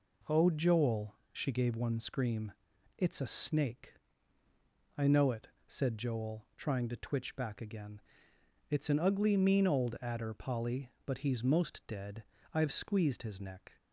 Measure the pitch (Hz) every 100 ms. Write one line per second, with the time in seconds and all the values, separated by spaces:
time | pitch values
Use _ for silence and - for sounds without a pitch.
0 | _ _ - 156 175 156 170 170 139 110
1 | 104 _ _ - - 123 123 117 117 113
2 | - - 123 113 107 - _ _ _ -
3 | 180 - 131 - - 151 135 123 - _
4 | _ _ _ _ _ _ _ _ _ -
5 | 143 147 139 113 - _ _ - 131 110
6 | 120 113 110 110 _ - - 131 120 120
7 | - 135 - - 117 101 110 107 104 107
8 | _ _ _ _ _ _ _ 147 - 147
9 | 175 202 208 196 190 196 190 139 123 -
10 | 120 117 110 110 - 117 120 127 131 _
11 | - 131 143 123 127 160 165 - - 104
12 | 101 107 - _ _ 160 156 - - 202
13 | 156 123 113 95 98 92 - _ _